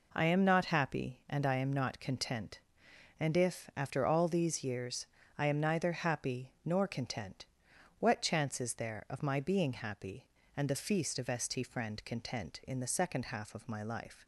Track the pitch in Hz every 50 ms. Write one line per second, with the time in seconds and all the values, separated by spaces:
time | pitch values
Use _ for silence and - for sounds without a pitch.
0 | _ _ - - 160 165 175 190 196 190 185 185 175 - 175 156 135 - - -
1 | - 127 127 - _ - 143 143 139 139 131 131 131 139 139 139 131 120 - -
2 | - - 131 120 - - 131 113 95 82 - - _ _ _ _ - - - -
3 | - - _ _ 156 160 156 175 180 180 - - - - _ - 139 - - 143
4 | 127 87 156 165 175 170 170 170 170 165 156 - - 131 123 123 123 123 - -
5 | - _ _ _ - _ _ - 147 147 147 147 151 156 160 165 180 175 165 -
6 | - 170 156 - - 135 123 123 131 - _ _ _ 151 170 190 202 185 - 156
7 | 123 - - 120 104 92 - - - _ _ _ _ _ - - - - _ _
8 | - 226 247 - - - 180 160 147 131 - - 127 117 - - 117 113 110 101
9 | - _ 135 - 151 139 135 143 139 - 196 196 175 135 120 - - 107 101 _
10 | - 95 98 127 - _ _ _ _ _ _ 139 143 135 139 - - - 208 190
11 | 131 - - - 123 - 123 117 - - - 131 123 - - 127 117 107 107 104
12 | - - 120 117 - - - 117 92 71 - - - - 131 127 127 120 - -
13 | 180 - - 139 120 - 127 107 104 - - 107 - - 110 107 107 110 117 110
14 | - - - - -